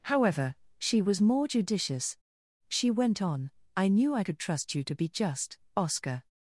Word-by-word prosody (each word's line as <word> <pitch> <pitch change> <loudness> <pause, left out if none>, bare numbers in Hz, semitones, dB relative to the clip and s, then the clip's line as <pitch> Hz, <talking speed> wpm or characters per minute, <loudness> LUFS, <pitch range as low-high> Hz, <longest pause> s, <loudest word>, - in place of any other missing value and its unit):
However, 180 - +2 0.2
she 230 -3 +3
was 200 0 +2
more 260 +7 +5
judicious. 190 - -1 0.5
She 245 - +2
went 230 -4 +2
on: 140 -7 -2 0.2
"I 190 +1 +3
knew 260 +8 +4
I 210 - +1
could 180 -6 -4
trust 155 -4 -3
you 145 - -1
to 150 - -4
be 165 +3 -2
just, 165 -6 -3 0.2
Oscar. 135 -8 -1
190 Hz, 170 wpm, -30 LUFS, 145-225 Hz, 0.5 s, more